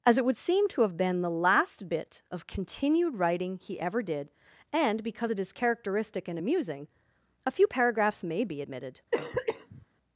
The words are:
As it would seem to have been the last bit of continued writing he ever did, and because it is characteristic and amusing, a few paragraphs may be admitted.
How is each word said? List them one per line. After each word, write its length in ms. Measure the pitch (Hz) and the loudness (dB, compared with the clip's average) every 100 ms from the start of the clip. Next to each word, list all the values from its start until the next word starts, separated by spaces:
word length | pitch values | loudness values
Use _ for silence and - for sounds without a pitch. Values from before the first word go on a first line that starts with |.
As 140 | 247 233 | 6 6
it 80 | |
would 120 | 247 254 | 4 0
seem 300 | - 370 415 | 2 2 2
to 120 | - | 2
have 160 | 214 165 | 0 2
been 240 | 185 180 | 0 2
the 80 | 175 | 0
last 580 | 165 175 214 370 - 180 | 2 4 4 2 -6 -4
bit 360 | 156 - - _ | -4 -6 -16 _
of 160 | 175 - | -12 -8
continued 680 | - 180 - 277 320 349 226 | -8 -6 -2 2 2 2 0
writing 380 | 175 175 180 190 | 0 0 -2 -6
he 220 | - 190 | -10 -6
ever 220 | 170 214 | -2 -2
did, 300 | 190 147 143 _ _ - _ | -2 -4 -6 _ _ -20 _
and 300 | 302 269 214 | 0 2 0
because 280 | 220 - 233 | -4 -4 -4
it 120 | 202 | -2
is 100 | 190 | -4
characteristic 760 | - 240 233 202 202 214 190 170 | 0 0 0 0 -2 -2 -6 -6
and 100 | 170 | -4
amusing, 500 | 180 359 185 139 147 _ _ _ _ _ 262 | 0 0 -2 -8 -12 _ _ _ _ _ -6
a 40 | |
few 140 | - 403 | 4 4
paragraphs 580 | 254 240 220 208 - | 4 2 4 0 0
may 200 | 175 165 | -4 -2
be 180 | 226 143 | -2 -4
admitted. 400 | 135 131 131 - _ - 480 - 508 - - - - _ _ | -6 -8 -10 -14 _ -4 -2 -4 -4 -6 -14 -20 -20 _ _